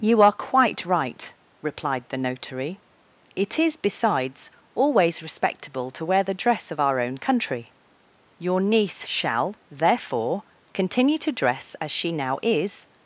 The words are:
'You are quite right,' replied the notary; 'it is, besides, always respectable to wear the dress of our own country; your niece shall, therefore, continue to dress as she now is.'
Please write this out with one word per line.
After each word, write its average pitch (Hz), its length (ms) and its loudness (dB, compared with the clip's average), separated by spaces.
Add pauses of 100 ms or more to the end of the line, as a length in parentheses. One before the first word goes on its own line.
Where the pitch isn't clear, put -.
'You 214 200 8
are 202 80 10
quite - 520 2
right,' 165 520 -2 (260)
replied 143 480 -4
the 131 80 -4
notary; 131 640 -6 (560)
'it 196 240 -2
is, 320 160 2
besides, 143 760 -2 (240)
always 220 480 2
respectable 135 720 -6
to - 120 -10
wear 185 200 2
the 190 100 -2
dress 214 380 -2
of 147 80 -6
our 139 200 2
own 127 200 -2
country; 220 560 -2 (640)
your 180 200 0
niece 208 460 0
shall, 139 500 -2 (140)
therefore, 151 720 0 (320)
continue 254 460 2
to 311 120 -2
dress 135 480 -2
as 151 120 -6
she - 200 -2
now 135 300 -2
is.' 202 460 -2 (180)